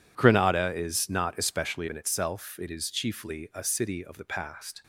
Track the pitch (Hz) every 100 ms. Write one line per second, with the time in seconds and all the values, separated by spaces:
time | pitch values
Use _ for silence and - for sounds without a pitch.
0 | _ - 123 104 92 87 90 85 85 82
1 | - 95 87 - - - 80 - 82 80
2 | - - 85 98 - - 87 82 - -
3 | 120 - 85 78 82 90 90 - 110 90
4 | 82 - 92 98 78 - - -